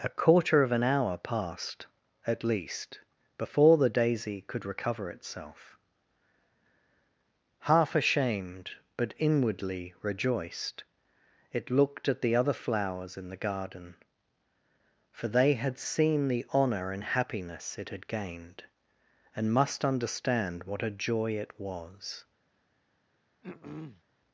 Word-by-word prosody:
A - - -1
quarter 160 -3 +6
of 130 - 0
an 120 -1 +3
hour 130 -5 +2
passed, 105 -4 -5 0.4
at 115 0 -2
least, 105 -10 -3 0.4
before 155 +3 +7
the 135 -4 +4
daisy 115 -4 0
could 100 - -7
recover 100 -1 -4
itself. - - -13 1.8
Half 155 0 +4
ashamed, 105 - +1 0.3
but 120 -3 -2
inwardly 100 - 0
rejoiced, 105 -2 -3 0.7
it - - -4
looked 140 +2 +2
at 130 - -1
the 120 -1 +3
other 125 +4 +3
flowers 95 -6 -3
in 95 -1 -10
the 95 - -10
garden, 95 -3 -6 1.2
for 115 - -5
they 125 +6 +5
had 130 0 -3
seen 155 -3 +2
the 125 0 -1
honour 115 -9 +2
and 95 +1 -6
happiness 105 -8 -3
it - - -8
had - - -11
gained, 85 -6 -8 0.7
and 110 0 0
must 140 +3 +2
understand 120 -8 -1
what 100 +2 -6
a 115 - -1
joy 110 +2 -2
it 105 -1 -5
was. 95 -1 -9
115 Hz, 115 wpm, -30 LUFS, 95-130 Hz, 1.8 s, before